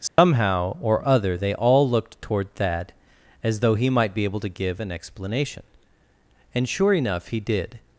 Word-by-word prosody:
Somehow 100 - +4
or 110 +5 +1
other 105 -10 +3
they 100 +2 -1
all 125 +6 +5
looked 115 -3 -2
toward 100 -2 -3
Thad, 90 -3 -3 0.5
as 110 -1 -1
though 115 -1 +4
he 120 +5 +1
might 115 -6 +2
be 110 - -1
able 100 +1 -2
to 105 - -5
give 90 +1 -5
an 105 -5 -6
explanation. 110 +10 -5 0.9
And 125 +1 0
sure 195 +9 +3
enough, 100 - -1
he 115 - -3
did. 105 -2 -4
110 Hz, 175 wpm, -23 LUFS, 95-125 Hz, 0.9 s, all